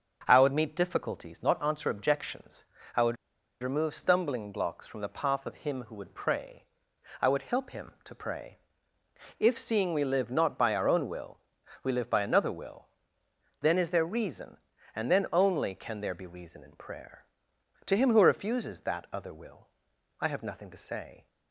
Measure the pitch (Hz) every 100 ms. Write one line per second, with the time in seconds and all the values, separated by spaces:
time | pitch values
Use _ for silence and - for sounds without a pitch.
0 | _ _ - 127 135 143 156 156 180 -
1 | - 95 85 82 127 156 151 151 143 104
2 | 123 147 - - - - _ - - -
3 | 120 120 _ _ _ _ 127 143 156 -
4 | - 185 160 123 104 101 87 - - 110
5 | 101 - 143 139 - - 151 131 113 107
6 | 92 - - 113 - - _ _ _ _
7 | - - 127 139 - 254 - 110 71 _
8 | - - 113 82 57 - _ _ _ _
9 | _ _ - - 220 - - 220 180 156
10 | 139 135 110 135 165 127 120 101 104 170
11 | 120 82 50 - _ _ - - 135 123
12 | 117 110 101 175 160 85 64 50 - _
13 | _ _ _ _ _ _ 151 180 170 175
14 | 165 226 208 104 73 - _ _ - -
15 | 117 190 - 170 196 175 107 95 - 107
16 | 98 90 90 90 87 78 69 - - 76
17 | 69 - _ _ _ _ _ _ - 202
18 | 262 220 175 127 202 247 147 90 - 87
19 | - 101 92 80 78 69 - _ _ _
20 | _ _ 156 143 110 95 98 113 - 113
21 | 78 85 _ _ _